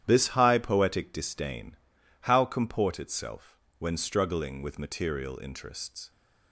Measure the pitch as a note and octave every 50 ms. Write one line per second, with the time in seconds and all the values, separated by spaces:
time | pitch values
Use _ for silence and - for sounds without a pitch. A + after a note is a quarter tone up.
0 | _ - A2+ A#2+ - - - C3 B2 A#2+ A#2+ A#2 - - G#2 G2 G2 F#2 - F#2
1 | - - - D#2+ D2+ - - - D2+ C#2 B1+ A#1 G1+ G#1 - _ _ _ _ _
2 | _ _ _ _ - - B2 C3 C3 - - B2+ A#2 A2+ - - G#2 F#2 - -
3 | C#2 - - - - A1+ G#1+ - - - _ _ _ _ _ _ E2 E2+ E2+ D#2+
4 | - - - G2+ F#2+ E2 F2 E2 D2+ C2+ C2+ C2+ C#2 C#2+ - - D2 - - -
5 | F2 E2 D2+ C2+ C2+ C2 C2 - - C#2 C2+ - - - - - - - _ -
6 | - - _ _ _ _ _ _ _ _